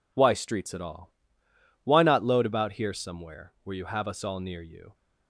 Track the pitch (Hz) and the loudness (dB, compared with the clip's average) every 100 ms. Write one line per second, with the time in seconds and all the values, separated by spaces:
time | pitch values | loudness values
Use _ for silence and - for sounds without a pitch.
0 | _ - 131 104 - 107 - 87 85 80 | _ 4 4 4 -4 -6 -6 -10 -10 -12
1 | 90 _ _ _ _ _ _ _ - 151 | -20 _ _ _ _ _ _ _ 4 6
2 | 160 131 117 123 113 110 107 104 107 95 | 8 4 4 2 2 0 -2 -2 -4 -4
3 | - 87 82 78 82 _ 95 95 92 110 | -10 -12 -12 -16 -18 _ -10 -8 -6 -6
4 | 101 95 104 95 92 87 82 85 82 _ | -6 -6 -6 -6 -6 -8 -12 -18 -20 _
5 | _ _ | _ _